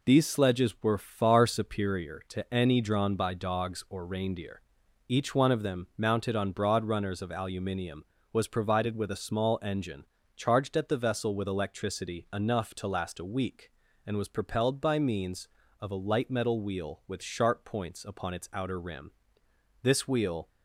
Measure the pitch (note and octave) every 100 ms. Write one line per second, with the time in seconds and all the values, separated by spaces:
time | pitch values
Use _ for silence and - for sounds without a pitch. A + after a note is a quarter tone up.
0 | - C#3 D#3 - C3+ B2 A#2+ - A2 G#2
1 | - - A2+ A#2 A#2 - - - G2+ F#2+
2 | D2+ C#2+ - - - A#2+ B2 B2 G#2+ G#2
3 | G2+ F#2+ F#2 F2+ F#2 F2+ F#2 F2+ - F#2+
4 | F2 F#2 F#2+ F2 D2+ - _ _ _ _
5 | - B2+ - C3+ C3 A#2+ G#2 F#2 F2 -
6 | A2 A#2 B2 A2+ G2 F#2 G#2 A2+ A2 G#2+
7 | G2 F#2 F#2 F2 F#2+ F#2 F#2 F#2+ F2+ D2+
8 | - _ _ A2+ G#2+ A#2+ G#2 G#2+ A2+ A2
9 | G2+ F#2+ - G#2+ A2 A2+ G2+ G2 F2+ C#2
10 | - _ _ - - A#2+ C#3 D#3+ D3 C#3
11 | A#2 G#2+ A2 G2+ G2 G2 G2 - G#2 -
12 | F2+ F2 - G2+ G#2+ A#2+ A2 - G2+ F#2
13 | E2 - F2 B2 B2 - - _ _ _
14 | - G#2 G2 - G2+ A#2 B2 C#3 D#3 D3+
15 | C#3+ G#2 F#2 F#2 - _ _ _ G#2 F#2+
16 | G2 G#2+ C3 B2+ A#2 A#2 G2+ F#2 D#2 -
17 | - F#2 - - A#2 A#2 - A2 F2 -
18 | G#2 - F#2 F2 - G2+ F#2 F#2 F2 C#2+
19 | C#2+ _ _ _ _ _ _ _ B2+ C3+
20 | - B2+ G2 E2 - _